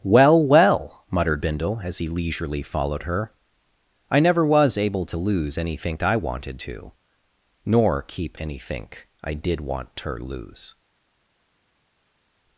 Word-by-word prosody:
"Well, 140 +10 +8
well!" 145 +4 +5
muttered 80 -4 0
Bindle 80 +8 -3
as 90 +1 -1
he 85 - -2
leisurely 80 -3 -4
followed 70 +2 -4
her. 105 +7 -4 0.8
"I 140 - +5
never 170 0 +4
was 150 -7 +5
able 100 -3 -1
to 85 - -5
lose 85 -6 -1
anythink 85 0 -5
I - - +2
wanted 65 0 -6
to, - - -10 0.7
nor 105 - +3
keep - - -9
anythink 75 -4 -10 0.2
I 75 - -5
did 85 +2 -3
want 70 -3 -8
ter - - -7
lose. 65 +1 -10
85 Hz, 130 wpm, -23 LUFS, 75-105 Hz, 0.8 s, Well